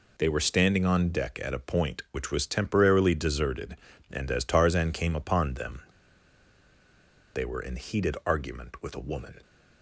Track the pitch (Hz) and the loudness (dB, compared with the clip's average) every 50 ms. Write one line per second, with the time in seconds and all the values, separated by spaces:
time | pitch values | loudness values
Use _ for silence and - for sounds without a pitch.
0 | _ _ _ - 82 80 76 76 - - - 92 92 95 98 95 92 92 90 90 | _ _ _ -2 0 0 2 0 -2 2 4 4 4 4 4 4 2 4 4 4
1 | 87 85 82 - 65 - - - - 67 67 65 - - - 85 80 69 - - | 2 2 0 -2 -4 -4 -6 -8 -6 -6 -6 -6 -6 -2 0 0 0 0 -4 -10
2 | - _ - 67 - - 73 73 - - - 107 101 - - 101 101 98 95 95 | -14 _ -8 -8 -6 -4 -4 -4 -4 -2 -2 -2 -2 2 4 6 6 8 6 6
3 | 95 92 85 78 85 80 71 73 78 67 64 - - - 64 - - - - - | 6 4 2 2 0 -2 0 0 -2 -2 -2 -6 -8 -12 -14 -16 -18 -20 -20 -20
4 | _ _ - 69 69 65 64 62 62 - - 82 82 85 85 87 82 82 78 - | _ _ -8 -8 -6 -4 -4 -4 -2 2 4 4 4 6 4 2 0 0 -2 -2
5 | 82 85 80 76 - - 92 90 78 69 64 60 60 60 64 62 - _ _ _ | -2 -2 -2 -4 -2 0 0 2 2 0 -4 -6 -8 -10 -10 -14 -18 _ _ _
6 | _ _ _ _ _ _ _ _ _ _ _ _ _ _ _ _ _ _ _ _ | _ _ _ _ _ _ _ _ _ _ _ _ _ _ _ _ _ _ _ _
7 | _ _ _ _ _ _ _ 65 64 60 64 64 - 64 64 64 - - - 107 | _ _ _ _ _ _ _ -6 -4 -4 -6 -8 -6 -6 -8 -8 -8 -4 -4 -2
8 | 90 - - - _ - 82 76 65 64 60 62 60 60 - - - 78 - - | 0 -2 -4 -2 _ 0 0 0 -2 -8 -10 -12 -12 -14 -14 -12 -12 -10 -10 -8
9 | - - - - - - - - - _ _ _ _ _ _ _ | -6 -6 -6 -6 -6 -12 -18 -20 -20 _ _ _ _ _ _ _